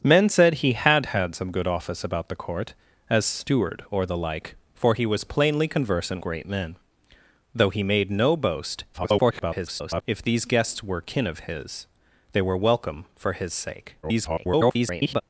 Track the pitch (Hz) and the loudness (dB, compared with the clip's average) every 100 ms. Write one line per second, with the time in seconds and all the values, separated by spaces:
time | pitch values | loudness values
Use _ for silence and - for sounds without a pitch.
0 | 135 170 208 - 170 151 139 117 151 151 | 8 6 6 6 6 6 0 4 4 4
1 | 120 104 90 - 92 92 90 87 - 90 | 2 -2 -2 -4 -4 -2 -2 -2 -4 -8
2 | 90 85 - 87 - 87 110 - _ _ | -4 -6 -6 -10 -6 -6 -6 -12 _ _
3 | _ 113 - - - 135 90 - - 101 | _ 0 2 -4 -2 0 0 -4 -6 -2
4 | 92 87 82 78 - - _ _ 123 113 | -2 -2 -4 -6 -10 -20 _ _ 2 2
5 | 113 104 - - 147 147 156 156 113 87 | 0 -2 -2 0 2 2 0 -2 0 -2
6 | - 92 87 82 - 98 82 85 _ _ | -2 -6 -6 -6 -4 -4 -4 -10 _ _
7 | _ - _ _ _ - 101 104 98 104 | _ -20 _ _ _ 2 2 4 2 2
8 | 98 101 127 165 113 76 - - - - | 2 2 2 2 0 -2 -8 -12 -14 -8
9 | 90 101 123 - 85 90 85 - 78 87 | 0 4 4 2 -4 -4 -6 -8 -4 -4
10 | - 107 - 117 - 117 113 - 101 87 | -4 -4 0 0 2 2 2 -4 -6 -6
11 | - 147 104 78 - 80 - - - _ | -4 -4 -2 -6 -10 -10 -10 -14 -16 _
12 | _ _ _ 104 92 92 110 120 - 80 | _ _ _ 0 2 2 2 2 0 -10
13 | 90 _ 101 90 90 - - - - _ | -16 _ -6 -4 -6 -6 -8 -12 -18 _
14 | - 113 92 80 90 139 123 120 113 87 | -2 -2 -2 -4 0 2 2 2 -2 -2
15 | - 123 | -2 -2